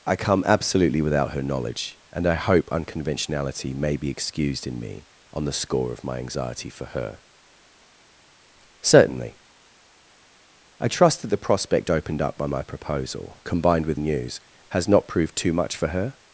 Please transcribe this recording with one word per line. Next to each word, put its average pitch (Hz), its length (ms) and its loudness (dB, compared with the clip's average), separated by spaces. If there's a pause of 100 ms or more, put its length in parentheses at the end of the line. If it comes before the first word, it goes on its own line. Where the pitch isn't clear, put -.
I 92 120 0
come 95 320 2
absolutely 87 560 4
without 73 300 2
her 69 100 -4
knowledge, 65 580 -6 (140)
and 87 120 -2
I 85 80 4
hope 82 380 2
unconventionality 71 1000 -4
may 73 240 0
be 71 120 -4
excused 69 560 -4
in 62 140 -8
me 52 260 -12 (280)
on 76 100 -4
the 71 80 -2
score 64 400 -2
of 58 140 -10
my 64 140 -6
anxiety 64 500 -8
for - 160 -14
her.' 58 340 -8 (1600)
'Certainly. 64 600 4 (1400)
I 123 80 -2
trust 165 320 4
that 117 80 -10
the 101 100 0
prospect - 520 0
opened 78 320 0
up - 160 -2
by 73 80 -2
my 69 160 -4
proposal, - 800 -8
combined 85 420 2
with 78 120 -2
news, 73 420 -2 (340)
has 90 140 0
not 101 220 4
proved 82 260 0
too 85 200 0
much 85 200 -2
for 82 140 -2
her?' 92 280 -4 (160)